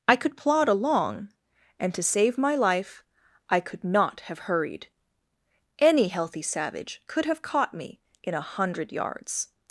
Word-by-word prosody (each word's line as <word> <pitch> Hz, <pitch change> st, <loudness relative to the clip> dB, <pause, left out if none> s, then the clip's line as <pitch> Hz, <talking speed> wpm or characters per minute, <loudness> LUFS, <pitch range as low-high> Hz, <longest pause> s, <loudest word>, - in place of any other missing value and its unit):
I 240 Hz, -, +10 dB
could 300 Hz, +3 st, -3 dB
plod 300 Hz, 0 st, +3 dB
along, 220 Hz, -1 st, +1 dB, 0.5 s
and 185 Hz, 0 st, -2 dB
to 180 Hz, -, -3 dB
save 215 Hz, +7 st, +3 dB
my 280 Hz, +2 st, +2 dB
life 190 Hz, -7 st, 0 dB, 0.5 s
I 180 Hz, -, +5 dB
could 175 Hz, -, -12 dB
not 195 Hz, +2 st, +2 dB
have 170 Hz, -2 st, -11 dB
hurried. 170 Hz, -4 st, -3 dB, 0.9 s
Any 295 Hz, -, +6 dB
healthy 165 Hz, -3 st, -5 dB
savage 155 Hz, -, -5 dB
could 320 Hz, 0 st, -1 dB
have 320 Hz, 0 st, -1 dB
caught -, -, 0 dB
me -, -, -12 dB, 0.2 s
in -, -, -5 dB
a -, -, -2 dB
hundred 180 Hz, -5 st, -4 dB
yards. -, -, -4 dB
205 Hz, 155 wpm, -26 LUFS, 180-285 Hz, 0.9 s, I